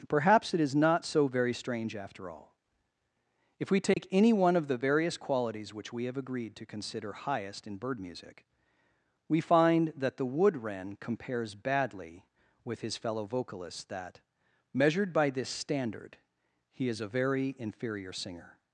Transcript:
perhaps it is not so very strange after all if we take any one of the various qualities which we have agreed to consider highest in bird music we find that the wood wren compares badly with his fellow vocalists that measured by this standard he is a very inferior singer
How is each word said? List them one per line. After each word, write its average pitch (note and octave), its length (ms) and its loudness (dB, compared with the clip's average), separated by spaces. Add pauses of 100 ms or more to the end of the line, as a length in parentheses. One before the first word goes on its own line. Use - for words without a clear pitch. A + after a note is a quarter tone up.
perhaps F3+ 460 6
it F3+ 60 2
is C#3+ 160 2
not D#3+ 300 6
so D3 240 2
very B2 260 0
strange A2+ 420 -6
after G2 340 -12
all - 260 -18 (1000)
if C#3+ 120 -6
we G3 100 4
take F#3+ 300 0
any G#3 220 6
one F3+ 240 4
of D#3 120 0
the C3 100 0
various D3+ 400 0
qualities G#2+ 560 -4
which G#2 180 -10
we A#2+ 140 -4
have B2+ 120 -6
agreed B2+ 380 -6
to A2+ 100 -14
consider G#2+ 460 -8
highest G#2 560 -6
in G2+ 80 -8
bird B2 240 -6
music E2+ 460 -14 (800)
we D#3+ 120 4
find E3 560 6
that C3 220 -4
the C3+ 80 0
wood D#3 320 2
wren G2+ 380 -6
compares A#2 580 -6
badly G2+ 720 -4 (380)
with A#2 180 -6
his A2+ 160 -6
fellow A2 280 -4
vocalists G2 580 -8
that F2+ 380 -12 (500)
measured D#3 400 2
by D3+ 180 2
this C3 200 -4
standard - 680 -6 (540)
he B2+ 160 -4
is A2 140 -4
a G#2 60 -6
very C3+ 500 0
inferior G#2 540 -8
singer - 480 -12 (140)